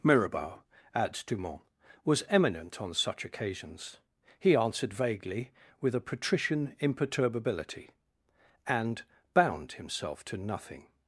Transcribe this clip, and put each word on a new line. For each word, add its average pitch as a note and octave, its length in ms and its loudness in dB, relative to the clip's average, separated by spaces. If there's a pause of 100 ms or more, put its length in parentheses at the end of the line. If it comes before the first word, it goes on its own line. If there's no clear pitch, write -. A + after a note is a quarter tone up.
Mirabeau, F#2+ 600 4 (320)
adds A2 280 -2
Dumont, F2+ 380 -6 (420)
was D3+ 240 2
eminent G2 540 2
on F#2+ 140 -6
such - 280 -2
occasions: - 760 -8 (400)
he F3+ 160 6
answered A2+ 400 0
vaguely, A2+ 560 -4 (280)
with B2+ 140 2
a B2 80 0
Patrician - 800 -2
imperturbability, B2 1120 -2 (760)
and A#2 380 -2 (320)
bound D#3 380 4
himself - 500 -8
to - 140 -8
nothing. F#2+ 520 -8 (180)